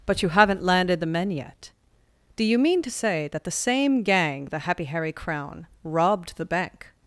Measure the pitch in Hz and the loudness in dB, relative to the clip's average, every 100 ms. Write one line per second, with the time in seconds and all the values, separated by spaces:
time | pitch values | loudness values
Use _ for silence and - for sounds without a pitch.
0 | - 143 185 180 208 190 180 185 180 175 | -2 0 2 4 4 4 2 2 4 0
1 | 165 170 196 156 - - - _ _ _ | 0 -2 -2 -4 -8 -18 -20 _ _ _
2 | _ _ _ - 220 233 302 359 285 - | _ _ _ -2 2 4 4 2 0 -2
3 | 220 165 147 156 - - - 254 277 262 | -2 -2 -4 -6 -6 -4 0 2 2 2
4 | 202 190 156 139 139 160 170 - 147 165 | 4 2 2 -2 -8 -6 -4 -4 -4 -4
5 | 160 - - 151 143 - 160 - 160 160 | -4 -6 -8 -6 -8 -12 -18 -16 -4 2
6 | 175 208 170 - 165 170 175 - - _ | 2 2 -4 -10 -4 -2 -4 -10 -20 _